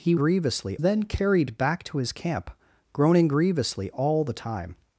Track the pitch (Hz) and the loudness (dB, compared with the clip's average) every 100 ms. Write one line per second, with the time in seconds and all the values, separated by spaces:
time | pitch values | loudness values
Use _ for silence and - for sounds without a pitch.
0 | 170 170 147 190 151 - 98 101 170 214 | 2 2 2 2 0 -4 -6 -2 0 0
1 | 208 - 202 190 127 110 135 170 - 147 | -2 -2 2 2 0 -2 -2 -2 -6 -6
2 | 120 - 170 123 - - _ _ _ - | -4 -6 -6 -6 -8 -18 _ _ _ 2
3 | 151 175 165 143 180 165 117 - 95 - | 4 6 4 4 2 0 -2 -4 -8 -2
4 | 143 156 147 113 117 107 90 90 _ | -2 0 -2 -6 -6 -8 -8 -14 _